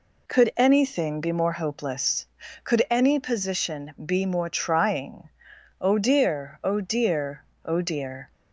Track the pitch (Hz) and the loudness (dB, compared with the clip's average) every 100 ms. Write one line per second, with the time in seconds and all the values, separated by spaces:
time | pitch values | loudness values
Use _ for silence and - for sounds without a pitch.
0 | _ _ - - 233 - 262 277 269 - | _ _ -2 2 2 4 6 6 4 0
1 | 156 151 165 170 170 165 160 147 143 127 | -2 -2 -2 0 0 0 -6 -4 -6 -4
2 | - - - _ - - - 220 - 240 | -4 -4 -8 _ -20 -16 -2 0 2 4
3 | 262 294 269 233 190 185 - 147 143 - | 4 2 0 -4 -2 -4 -4 -6 -10 -12
4 | 151 185 190 180 170 180 - 160 208 151 | -2 -2 0 -2 -2 -4 0 2 2 -2
5 | 135 - - _ - - - _ 190 214 | -6 -14 -20 _ -20 -20 -20 _ 0 2
6 | 208 285 220 147 139 147 185 208 190 233 | 4 4 4 0 -6 -6 -2 -2 -2 0
7 | 226 156 143 143 _ _ - 170 175 151 | 0 0 -2 -8 _ _ -2 -2 -2 -4
8 | 135 131 139 _ _ | -6 -10 -16 _ _